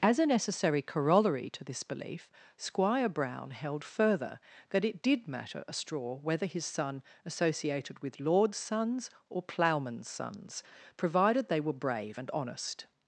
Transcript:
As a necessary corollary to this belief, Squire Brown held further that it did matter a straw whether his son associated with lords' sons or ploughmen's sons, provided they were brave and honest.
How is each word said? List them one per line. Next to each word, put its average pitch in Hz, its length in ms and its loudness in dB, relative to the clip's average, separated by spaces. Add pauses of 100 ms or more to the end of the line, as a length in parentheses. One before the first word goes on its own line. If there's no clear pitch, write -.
As 233 140 6
a 320 80 6
necessary 196 560 2
corollary 156 680 4
to - 120 -14
this 135 200 -8
belief, - 480 -8 (260)
Squire 226 500 0
Brown 135 440 -4
held 147 320 -4
further 208 560 2 (320)
that 190 120 4
it - 200 -2
did 254 240 2
matter 120 400 -8
a - 60 -10
straw 127 420 -4
whether 156 320 0
his 170 180 -4
son 139 380 -4 (200)
associated 151 760 0
with 139 200 -8
lords' 185 380 4
sons 226 540 -2 (180)
or 180 140 -4
ploughmen's 139 680 0
sons, - 540 -10 (340)
provided 196 520 2
they 160 100 2
were 151 120 0
brave 120 480 -4
and 127 160 -6
honest. - 540 -6 (200)